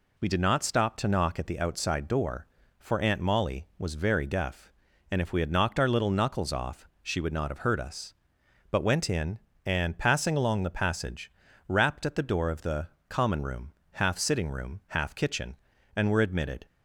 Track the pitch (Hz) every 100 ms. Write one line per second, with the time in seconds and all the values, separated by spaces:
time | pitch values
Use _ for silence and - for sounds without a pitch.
0 | _ _ 104 92 92 135 - 123 110 -
1 | 101 98 87 - 90 80 85 - 95 73
2 | 73 131 85 60 - _ _ _ - 110
3 | 110 98 90 110 87 65 - - 90 80
4 | 101 98 69 92 67 - - _ _ _
5 | _ 95 87 90 78 90 110 - 131 117
6 | 107 98 117 - 80 69 62 - - _
7 | - - 80 78 76 - 120 98 65 -
8 | - _ _ _ _ _ _ 104 87 147
9 | - 87 78 107 _ _ - 92 85 80
10 | 120 147 170 147 123 107 92 - 92 87
11 | 64 62 - _ _ - - 95 131 -
12 | 147 - 135 90 82 80 85 76 80 _
13 | _ - 123 82 69 62 65 _ _ -
14 | 95 87 - 147 80 67 64 92 _ 82
15 | 71 - 143 - 62 - _ _ _ -
16 | 104 107 107 90 69 62 - _